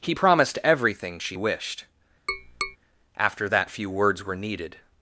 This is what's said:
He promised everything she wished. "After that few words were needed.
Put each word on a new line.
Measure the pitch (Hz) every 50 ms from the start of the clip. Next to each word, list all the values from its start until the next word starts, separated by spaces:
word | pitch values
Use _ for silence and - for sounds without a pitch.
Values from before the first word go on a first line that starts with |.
He | - 170
promised | 165 - - 190 175 156 135 - - -
everything | - 151 165 139 120 113 98 - - 90 87
she | 80 - - 95
wished. | 92 101 107 85 - - - - - - _ _ _ _ _ _ _ _ - 1077 1077 - - - - 1077 1077 - _ _ _ _ _ _ _ _
"After | - 107 104 - - 107
that | 98 101 98 90 -
few | - - 104 98
words | 95 98 101 101 95 90 98
were | 95 92
needed. | 92 101 107 104 85 82 78 - - _ _ _ _